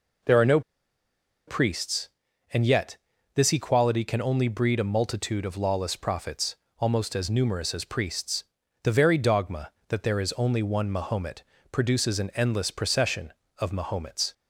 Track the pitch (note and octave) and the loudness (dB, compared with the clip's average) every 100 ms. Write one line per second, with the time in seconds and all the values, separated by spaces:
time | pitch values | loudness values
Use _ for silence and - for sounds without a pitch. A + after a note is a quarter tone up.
0 | _ _ - A#2+ A#2 D3+ - _ _ _ | _ _ 4 6 6 4 0 _ _ _
1 | _ _ _ _ _ - A#2+ E2 - - | _ _ _ _ _ -2 0 -2 -6 -6
2 | - _ _ _ _ A#2+ A#2 B2 - - | -8 _ _ _ _ 0 4 2 0 -16
3 | _ _ _ - C3+ C#3 - B2 A#2+ A#2 | _ _ _ 0 2 0 2 2 4 2
4 | A2 A#2 B2 C3 B2 G#2+ A#2+ A#2 G2+ G#2+ | -2 -2 0 0 0 2 0 2 0 0
5 | A#2 A2+ - G#2 G2 F#2+ G2 F#2+ F2+ - | 0 -4 -2 -2 -4 -2 0 0 -2 -4
6 | - F2+ - D2+ - - _ _ A#2 A#2 | -4 -4 -6 -6 -6 -8 _ _ 0 0
7 | G#2+ G2 F2+ A2+ B2+ F2+ D#2+ F2 - - | -2 -4 0 0 2 0 -4 -6 -6 -4
8 | F#2 - - - - _ _ _ B2 A2+ | -4 -6 -6 -8 -8 _ _ _ 2 4
9 | D#3 D#3+ A#2 G#2 F#2+ E2 D2 _ _ A2 | 4 4 4 2 0 -8 -10 _ _ -2
10 | A2+ G#2 G2 - B2 A#2 G#2 G#2 G#2 F#2+ | 0 0 -2 -2 0 0 0 0 0 -4
11 | - G#2 E2 - _ _ _ - A#2+ B2+ | -4 -4 -4 -10 _ _ _ -2 2 2
12 | A#2+ G2+ G2 - A#2+ G#2+ F2+ - G#2 - | 0 -2 -4 0 0 0 -4 -4 -2 0
13 | A#2+ - E2 _ _ - F#2+ F#2 E2 F#2+ | 0 -2 -10 _ _ -8 -4 -4 -4 -6
14 | D#2 - - _ | -8 -6 -8 _